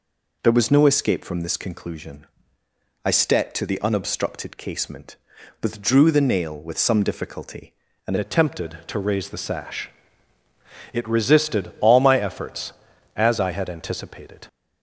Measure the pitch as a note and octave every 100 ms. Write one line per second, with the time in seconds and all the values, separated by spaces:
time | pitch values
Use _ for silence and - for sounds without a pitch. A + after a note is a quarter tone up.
0 | _ _ _ _ A#2 A#2 A#2 C#3+ D3 -
1 | - F#2+ - F2 E2+ - F#2+ F2 F2 D#2+
2 | D#2+ C#2+ D2+ _ _ _ _ _ _ _
3 | G3 - - A#2+ G2 - F#2 G2 A2 G#2
4 | - - - - F2 - - E2 - C#2
5 | - - _ - - _ G#2+ G#2 G#2+ C3
6 | D#3+ D3 C#3 F#2+ D#2+ D2+ D#2 D#2 - G#2+
7 | G2+ - - - - D2+ - _ _ _
8 | - G2+ G2+ D#3+ D#3 - D#2+ D#2+ - A2
9 | G2 G2 F2+ F2 - E2 - - - _
10 | _ _ _ _ _ _ _ - - A#2+
11 | A2+ A2+ G#2+ D3+ - G#2 F#2 - G#2+ B2
12 | C3+ C3 G2+ - D2 - - - _ _
13 | _ - A2+ A2 F#2 F2 F#2 E2 - F#2
14 | - - D2+ D#2+ - _ _ _